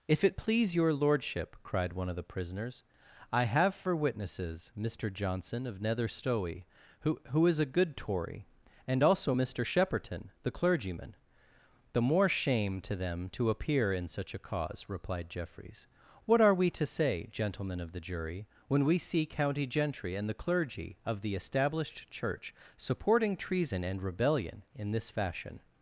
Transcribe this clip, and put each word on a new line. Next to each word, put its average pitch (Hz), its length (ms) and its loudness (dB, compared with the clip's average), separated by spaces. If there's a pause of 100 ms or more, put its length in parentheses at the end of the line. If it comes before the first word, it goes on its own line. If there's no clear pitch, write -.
'If 156 160 6
it 196 140 4
please 220 380 2
your 165 180 6
Lordship,' 143 680 2
cried 90 300 0
one 92 160 -2
of 87 60 -2
the 87 80 -6
prisoners, 95 600 -6 (480)
'I 120 140 2
have 156 300 2
for 180 220 -2
witnesses 98 800 -4
Mister 110 360 -4
Johnson, 98 580 -4
of 98 140 -8
Nether 113 260 0
Stowey, 92 560 -2 (380)
who 156 180 0 (120)
who 160 140 4
is 160 140 4
a 151 60 4
good 156 320 0
Tory, 92 480 -4 (420)
and 131 160 4
also 156 320 4
Mister 127 300 0
Shepperton, - 680 -2 (140)
the 123 80 0
clergyman.' 104 640 -2 (760)
'The 120 80 4
more 170 260 4
shame 104 540 0
to 104 140 -4
them 90 340 -4
to 117 200 2
appear 113 420 2
in 90 140 0
such - 300 -6
a - 80 -10
cause,' - 440 -4
replied 87 420 -6
Jeffreys. - 580 -10 (380)
'What 226 160 6
are 208 120 8
we 180 160 4
to - 160 0
say, 110 460 0
gentlemen 95 480 -2
of 85 120 -6
the 90 80 -6
jury, 85 460 -6 (220)
when 139 160 2
we 165 160 2
see 160 260 0
county 143 400 -2
gentry 135 480 -2
and 104 160 -2
the 107 100 -4
clergy 143 560 -2 (100)
of 107 160 -2
the 104 120 -2
Established 143 760 -2
Church - 460 -6 (220)
supporting 208 600 2
treason 147 480 -2
and 95 160 -2
rebellion 107 640 0 (140)
in 104 160 -4
this 110 180 -2
fashion? - 500 -4 (220)